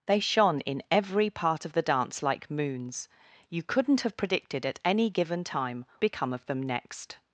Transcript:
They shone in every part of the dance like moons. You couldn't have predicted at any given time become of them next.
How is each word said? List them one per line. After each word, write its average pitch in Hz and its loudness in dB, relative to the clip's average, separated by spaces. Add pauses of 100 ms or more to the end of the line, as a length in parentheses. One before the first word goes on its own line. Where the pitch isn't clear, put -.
They 202 4
shone 196 4
in 139 -4
every 196 2
part 160 -2
of 160 -8
the 165 2
dance 135 0
like 143 -2
moons. 135 -4 (420)
You 170 -6
couldn't 262 2
have - -4
predicted - -2
at - -4
any 214 4
given 175 -2
time 127 -4 (140)
become 143 0
of 123 -8
them 135 -4
next. - -8 (160)